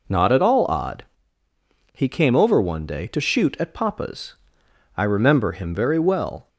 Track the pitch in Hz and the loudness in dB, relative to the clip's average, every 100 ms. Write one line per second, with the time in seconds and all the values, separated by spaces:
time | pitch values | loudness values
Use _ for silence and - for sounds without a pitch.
0 | _ 95 95 131 202 262 - 76 64 - | _ 0 2 4 4 2 0 -2 -4 -10
1 | - _ _ _ _ _ _ _ _ - | -16 _ _ _ _ _ _ _ _ -4
2 | 131 - 147 123 220 165 92 80 78 73 | -4 2 2 4 4 4 2 -4 -6 -6
3 | 87 - - - 160 - 165 - 220 - | -4 -4 -2 0 0 -2 -8 -4 -6 -4
4 | - - - _ _ _ _ _ _ - | -10 -10 -16 _ _ _ _ _ _ -2
5 | 104 101 123 151 98 78 85 85 123 160 | 0 4 4 4 0 -4 -6 -2 -2 0
6 | 170 185 95 - _ | 0 -2 -4 -10 _